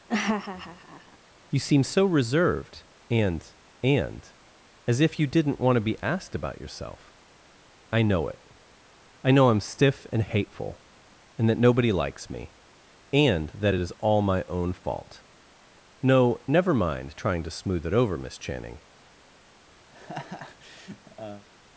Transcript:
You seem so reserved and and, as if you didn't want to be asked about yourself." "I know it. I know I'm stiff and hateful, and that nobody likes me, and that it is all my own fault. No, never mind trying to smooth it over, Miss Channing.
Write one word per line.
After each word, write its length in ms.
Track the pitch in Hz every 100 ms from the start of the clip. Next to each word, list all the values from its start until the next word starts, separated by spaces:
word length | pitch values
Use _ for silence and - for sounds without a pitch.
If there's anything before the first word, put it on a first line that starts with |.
| _ 226 208 208 202 185 175 175 - - - - _ - -
You 80 | 139
seem 240 | - 143
so 220 | 127 -
reserved 800 | 196 160 117 147 170 71 67 - - - -
and 420 | 117 101 82 - - _ -
and, 500 | 127 139 64 53 - - - _ _ _ -
as 140 | 120
if 180 | 156 -
you 80 | 147
didn't 320 | 160 147 -
want 160 | 127
to 60 | 123
be 200 | 107 -
asked 320 | 107 180 -
about 280 | 82 76 -
yourself." 520 | 67 - - - - - _ - - _ - _ -
"I 120 | 113
know 260 | 110 90 71
it. 100 | - - - _ _ _ - - -
I 80 | 135
know 160 | 135 131
I'm 100 | 107
stiff 480 | - - 139 - -
and 100 | 113
hateful, 580 | 107 104 - - 104 95 _ - - - _ -
and 120 | 113
that 100 | 113
nobody 320 | 123 123 120
likes 400 | 90 71 - -
me, 220 | 60 - _ _ _ _ - _
and 380 | 139 147 87 76
that 220 | 101 101
it 80 | 92
is 140 | 87 -
all 240 | 107 107
my 200 | 101 92 -
own 240 | 90 87
fault. 480 | 90 - 50 - - - - _ _ _ - _ _
No, 400 | 131 131 123 - -
never 260 | 156 185
mind 420 | 135 87 67 69
trying 280 | - 110 87
to 80 | 82
smooth 340 | - 98 90
it 80 | 80
over, 240 | 107 120 78
Miss 220 | 64 -
Channing. 400 | - 64 58 58 _ _ - - _ _ _ _ _ _ _ - - 165 - - - - - - - 208 - - 110 101 104 _ _